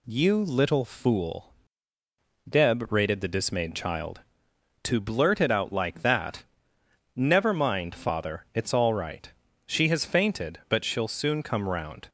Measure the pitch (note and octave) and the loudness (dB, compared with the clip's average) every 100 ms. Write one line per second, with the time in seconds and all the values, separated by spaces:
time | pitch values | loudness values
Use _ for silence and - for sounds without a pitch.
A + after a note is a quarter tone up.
0 | - A#2 F3 G#3+ G3 B2+ C#3+ C#3+ A#2+ - | -6 2 2 2 2 2 4 2 0 0
1 | B2+ G#2+ E2 - - _ _ _ _ _ | 2 2 0 -6 -12 _ _ _ _ _
2 | _ _ _ _ - D3+ C#3 A#2+ A#2 G#2+ | _ _ _ _ 0 4 4 4 2 2
3 | G2+ G2+ F#2 F#2+ - F#2+ E2+ - F#2 E2 | 2 0 0 -2 -2 -2 -4 -4 -4 -4
4 | D#2+ - _ _ _ _ _ _ - A#2 | -6 -10 _ _ _ _ _ _ -2 -2
5 | G#2 A2 D#3+ G#3 D3 G#2+ F#2+ G2 F2 - | 0 2 2 4 2 2 0 -2 -4 0
6 | B2 A#2+ E2 - _ _ _ _ _ _ | 0 0 -2 -12 _ _ _ _ _ _
7 | _ - C3+ F3+ A3 E3+ C#3 G2 F2 - | _ -2 2 4 2 0 0 0 -4 -6
8 | - E2 D#2+ D#2 - A2+ - B2+ A#2 G#2+ | -4 -4 -4 -10 -6 -6 -2 0 2 0
9 | D#2+ - - _ _ _ - - D#3+ E3 | -6 -10 -18 _ _ _ -8 -2 0 0
10 | - E3+ G#3 - E2 E2+ _ A2+ - - | 0 0 0 -2 -8 -8 _ -2 0 -4
11 | A2 - D3 D3+ - A2 G2 F2 D2+ D2+ | -4 -2 -2 -2 -2 -4 -2 -4 -6 -14
12 | - | -18